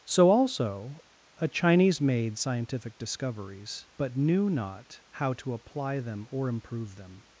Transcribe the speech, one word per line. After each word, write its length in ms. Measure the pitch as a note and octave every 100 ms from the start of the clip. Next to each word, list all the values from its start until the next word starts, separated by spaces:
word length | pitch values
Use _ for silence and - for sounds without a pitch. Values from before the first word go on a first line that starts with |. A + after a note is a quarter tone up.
So, 240 | - - F3+
also, 720 | A3 C4 - A2+ G2 A#2 D3+ _ _ _ -
a 100 | D#3+
Chinese 540 | - E3+ F3 F#3+ E3
made 360 | C#3 B2 A2+ G#2+
scientific 600 | C#3 A#2+ A#2 B2+ A#2 -
discoveries 880 | A2+ - C3 G#2+ G2 G2 G#2 - - -
but 200 | C3+ B2
knew 320 | D3 F#3 G3+
not 520 | D#3 G2 F#2+ B2 - _
how 220 | - C#3
to 200 | B2+ C3+
apply 460 | A#2 - D3 C3+ C#3
them 280 | A#2+ G#2 G#2+
or 200 | C3+ C3
improve 460 | A#2 - A#2 G#2+
them. 280 | G2 F#2 F#2+ _ _